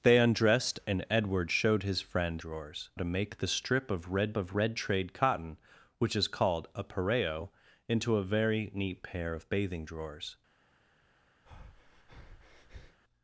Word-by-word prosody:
They 120 -1 +10
undressed 115 0 +5
and 95 -2 0
Edward 95 -6 +2
showed 110 -3 +4
his 95 -2 0
friend 85 -3 -2
drawers 80 -3 -9
to - - -5
make 95 +4 -3
the 95 - -2
strip 130 +3 +1
of 90 -1 -4
red 105 +3 0
of 100 -1 -3
red 110 +2 +1
trade 95 -4 -1
cotton 85 - +1 0.4
which - - +1
is - - +3
called - - 0
a - - -7
pareo 90 -5 -1 0.4
into 115 0 +2
a 100 - +2
very 110 +1 +1
neat 95 -2 -4
pair 85 -2 -5
of 80 - -12
bathing 95 -5 -2
drawers. 80 -2 -9
95 Hz, 140 wpm, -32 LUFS, 85-110 Hz, 0.4 s, They